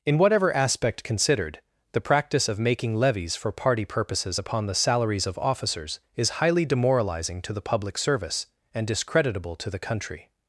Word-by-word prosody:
In 150 0 +3
whatever 195 +1 +5
aspect 125 -4 +1
considered, 110 -6 +1 0.3
the - - -1
practice 145 -3 +2
of 110 - -3
making 120 0 0
levies 100 -9 +1
for 110 - -4
party 115 0 0
purposes 95 -3 -2
upon 105 +2 -3
the 95 -2 -4
salaries 105 -5 +2
of 95 - -6
officers 105 - -2 0.2
is 120 -1 0
highly 170 +2 +4
demoralizing 115 - +1
to 105 - -7
the 105 - -7
public 100 -4 -3
service - - 0 0.3
and 110 -1 -3
discreditable 110 - 0
to - - -7
the - - -7
country. - - -7
115 Hz, 165 wpm, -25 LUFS, 100-135 Hz, 0.3 s, whatever